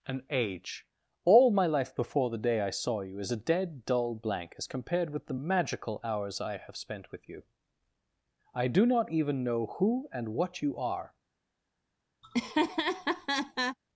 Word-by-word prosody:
'An 135 -1 -4
age. 100 -9 -2 0.4
All 235 +8 +10
my 195 -3 +4
life 135 -5 0
before 125 +1 0
the 115 - -3
day 115 -1 +2
I 100 -1 -1
saw 110 0 -1
you 95 +1 -9
is 100 +3 -4
a 120 - 0
dead, 165 - -1
dull 120 -2 +1
blank 105 -6 -5
as - - -4
compared 165 +6 -2
with 150 - -6
the 130 - -4
magical 140 - -1
hours 105 -3 -3
I - - -4
have - - -12
spent - - -9
with - - -14
you.' - - -13 1.1
'I 125 0 +1
do 190 - +5
not 240 -6 +3
even 145 -5 0
know 115 -2 0
who 245 +9 +2
and 115 -3 -5
what 180 +5 -2
you 290 - -1
are.' - - -4
130 Hz, 160 wpm, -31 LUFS, 115-175 Hz, 1.1 s, All